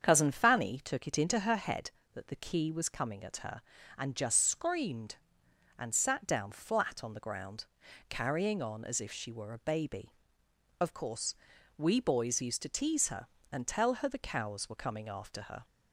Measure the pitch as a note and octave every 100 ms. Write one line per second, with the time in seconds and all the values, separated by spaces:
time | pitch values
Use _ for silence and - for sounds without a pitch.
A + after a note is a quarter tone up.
0 | - D#3 D3 - A#3 B3 G2 B2+ - C3+
1 | - D3+ D#3+ A#3 G3+ A3 - - - _
2 | _ - - C#3 - F3 D#3 D#3+ D#3+ -
3 | B2 G2+ - - G#2 A2 _ - - -
4 | C#3 B2 B2+ - - - E4+ F4 A#3+ A2+
5 | G#2+ - _ _ _ _ _ - A#2+ -
6 | - C4+ - C3+ G2+ - - A3 - -
7 | A2+ G#2+ A2 G2 F#2+ G#2+ - _ - -
8 | - - A#2+ D#3 G#3 G#3 A2+ A2 - -
9 | G#2 - - A#2 G#2 A#2 - D#3+ D3+ G2
10 | - _ _ _ _ _ _ _ F3 -
11 | B2+ A2+ - - - - - - D#3 B3
12 | G#3 B2+ A#2+ - B2 - C#3+ - D4 D#4
13 | - F#2+ - _ - C#3+ B2 - A#3+ B3
14 | C#4 C4+ - C#3 G#2+ G2+ - A2 B2+ G#2+
15 | G#2+ G2 G2+ - - - - _ _